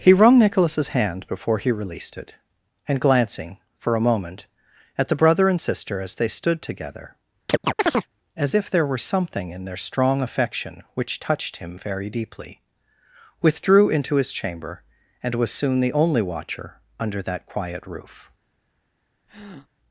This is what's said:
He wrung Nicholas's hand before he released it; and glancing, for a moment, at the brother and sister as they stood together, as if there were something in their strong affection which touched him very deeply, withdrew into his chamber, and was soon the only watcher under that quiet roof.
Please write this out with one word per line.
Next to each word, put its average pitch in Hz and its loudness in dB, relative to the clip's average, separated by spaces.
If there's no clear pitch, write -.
He 185 10
wrung 226 8
Nicholas's 180 2
hand 95 -2
before 107 -2
he 123 0
released 98 -6
it; - -14
and 139 0
glancing, 117 0
for 117 -2
a 113 2
moment, 98 -2
at 131 -2
the 143 0
brother 165 4
and 185 0
sister 98 -4
as 95 -4
they 113 -2
stood - -2
together, - -10
as 143 0
if 208 0
there 165 2
were 135 -2
something 143 -2
in 92 -10
their 92 -6
strong 135 0
affection 113 -4
which - -4
touched - -4
him 87 -10
very 98 -6
deeply, 107 -10
withdrew 196 4
into 147 -2
his 135 0
chamber, 85 -8
and 120 -4
was 117 0
soon 131 0
the 127 0
only 147 2
watcher 87 -8
under 101 -4
that 92 -6
quiet 87 -8
roof. - -14